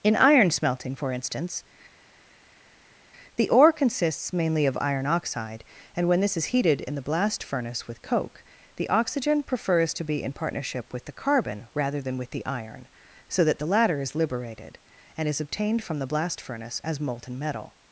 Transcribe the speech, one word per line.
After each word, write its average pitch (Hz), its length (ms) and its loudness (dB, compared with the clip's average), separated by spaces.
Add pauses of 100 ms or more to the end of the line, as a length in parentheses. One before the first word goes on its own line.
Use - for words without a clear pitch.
In 214 120 6
iron 269 340 6
smelting, 131 460 -2
for 131 180 -2
instance, 127 540 -6 (1700)
the 233 120 2
ore 285 240 8
consists - 580 0
mainly 160 360 2
of 131 120 0
iron 139 280 0
oxide, 113 580 -4 (320)
and 175 100 2
when 175 140 4
this 202 160 0
is 156 160 -2
heated 180 300 4
in 147 120 -6
the 143 60 -4
blast 170 420 -2
furnace 120 440 -6
with - 160 -12
coke, - 420 -4 (320)
the - 140 -4
oxygen 277 520 2
prefers 170 520 0
to 160 100 -6
be 151 180 -2
in 120 100 -4
partnership - 600 -6
with 123 140 -8
the - 60 -14
carbon 117 600 0
rather 143 280 0
than 131 180 -4
with 123 100 -6
the - 160 -6
iron, 127 420 -8 (400)
so - 160 0
that 151 140 4
the 151 80 -4
latter 180 380 2
is 135 120 -6
liberated, 123 600 -4 (400)
and 156 100 0
is 151 140 -2
obtained 208 420 -2
from 151 160 -4
the 135 80 -2
blast 151 360 -4
furnace 113 400 -10
as 160 160 -4
molten 127 400 -6
metal. 135 340 -6 (180)